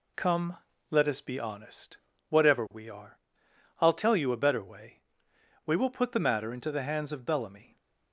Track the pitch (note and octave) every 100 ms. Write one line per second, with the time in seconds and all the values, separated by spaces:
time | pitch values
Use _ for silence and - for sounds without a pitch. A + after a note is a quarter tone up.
0 | _ - F3+ F3 F3 F3 _ _ _ D3+
1 | C#3+ C3+ - B2+ A2+ G#2 A2 - - -
2 | _ _ _ D#3 D3+ C3+ G#2+ A2 A2 G#2
3 | G#2 _ _ _ _ _ _ _ E3 E3
4 | A3 G#3 C3+ A#2+ C#3+ B2 G2 G#2 A2 _
5 | _ _ _ _ _ _ - E3+ B3+ -
6 | B3 A#3 D3 A2 A2 B2 C3 C#3+ C3 D#3
7 | D3 C#3+ B2 D3+ G#2 G2+ - _ _ _
8 | _